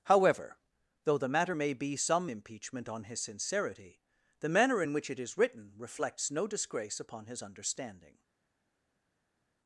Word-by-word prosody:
However, 200 - +6 0.5
though 150 -1 +4
the 135 -2 -2
matter 175 +7 +3
may 145 -1 0
be 140 +2 -4
some 170 +5 +3
impeachment 115 +3 -9
on 110 -1 -7
his 115 +1 -5
sincerity, 110 - -3 0.4
the 150 - -1
manner 225 +4 +6
in 150 -3 0
which 150 -1 -1
it 135 - -6
is 120 -3 -7
written 105 -3 +1
reflects 120 +4 -3
no 160 +8 0
disgrace 150 - -3
upon 110 -2 -12
his 125 -1 -8
understanding. 100 - -6
130 Hz, 150 wpm, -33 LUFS, 110-165 Hz, 0.5 s, However